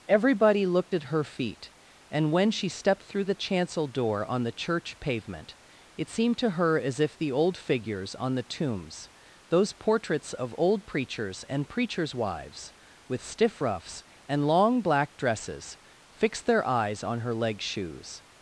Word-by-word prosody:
Everybody 215 Hz, -2 st, +6 dB
looked 180 Hz, +1 st, +2 dB
at 175 Hz, -5 st, +1 dB
her 155 Hz, +3 st, 0 dB
feet; 135 Hz, -, -7 dB, 0.4 s
and 150 Hz, +1 st, +1 dB
when 190 Hz, +6 st, +5 dB
she 205 Hz, -3 st, -1 dB
stepped 195 Hz, +2 st, +1 dB
through 200 Hz, 0 st, -3 dB
the 200 Hz, 0 st, 0 dB
chancel 180 Hz, -4 st, -1 dB
door 115 Hz, -5 st, -1 dB
on 125 Hz, 0 st, -1 dB
the 115 Hz, -, -2 dB
church 170 Hz, +8 st, -3 dB
pavement, 125 Hz, -7 st, -6 dB, 0.4 s
it 155 Hz, -, -5 dB
seemed 235 Hz, +1 st, +2 dB
to 240 Hz, -3 st, +2 dB
her 165 Hz, -3 st, +3 dB
as 135 Hz, 0 st, -3 dB
if 150 Hz, 0 st, +1 dB
the 155 Hz, -3 st, -2 dB
old 165 Hz, +7 st, +2 dB
figures 100 Hz, -5 st, -3 dB
on 130 Hz, +1 st, -2 dB
the 125 Hz, -, -2 dB
tombs, 95 Hz, -, -6 dB, 0.4 s
those 185 Hz, +4 st, +4 dB
portraits 220 Hz, -9 st, 0 dB
of 125 Hz, -2 st, -6 dB
old 190 Hz, +6 st, +3 dB
preachers 115 Hz, -, -4 dB
and 140 Hz, +1 st, -3 dB
preachers' 205 Hz, -, -2 dB
wives, 120 Hz, -, -6 dB, 0.3 s
with 125 Hz, -1 st, -5 dB
stiff 225 Hz, -6 st, +1 dB
ruffs, 115 Hz, -, -4 dB, 0.2 s
and 145 Hz, +1 st, +1 dB
long 210 Hz, +10 st, +5 dB
black 145 Hz, -5 st, +2 dB
dresses, 115 Hz, -6 st, -3 dB, 0.3 s
fixed 220 Hz, 0 st, -1 dB
their 225 Hz, -3 st, +5 dB
eyes 105 Hz, -5 st, 0 dB
on 115 Hz, 0 st, -3 dB
her 120 Hz, 0 st, -3 dB
leg 110 Hz, -3 st, -2 dB
shoes. -, -, -6 dB
155 Hz, 165 wpm, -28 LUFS, 125-195 Hz, 0.4 s, Everybody